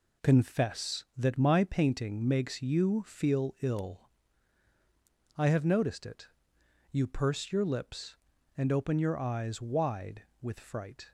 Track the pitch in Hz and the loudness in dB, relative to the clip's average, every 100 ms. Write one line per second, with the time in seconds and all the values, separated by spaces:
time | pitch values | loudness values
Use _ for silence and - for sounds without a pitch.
0 | _ _ - 135 123 - 117 - - - | _ _ 6 6 6 0 -2 -2 -8 -8
1 | - - 127 123 139 165 196 - 143 123 | -10 -2 -2 2 4 4 2 2 2 0
2 | 110 104 117 135 131 - 131 156 185 214 | -4 -2 0 0 -2 -6 -2 0 2 0
3 | 196 - 147 139 135 - 135 110 92 90 | -4 -2 0 2 -2 -4 -2 -2 -6 -12
4 | _ _ _ _ _ _ _ _ _ _ | _ _ _ _ _ _ _ _ _ _
5 | _ _ _ - 151 160 156 202 175 - | _ _ _ 0 2 4 4 2 2 -4
6 | - - - _ _ _ _ _ _ 139 | -14 -16 -20 _ _ _ _ _ _ -2
7 | 127 - 139 143 - 196 196 123 - - | -2 0 -2 -2 -4 -2 0 -2 -6 -14
8 | - - _ _ _ - 135 139 135 156 | -14 -18 _ _ _ -2 0 0 2 0
9 | 160 156 127 117 113 110 117 143 156 101 | 0 -2 -2 -2 -4 -6 -4 0 0 -4
10 | 98 104 _ _ 120 110 - 117 98 - | -10 -14 _ _ -8 -8 -10 -10 -10 -16
11 | - | -20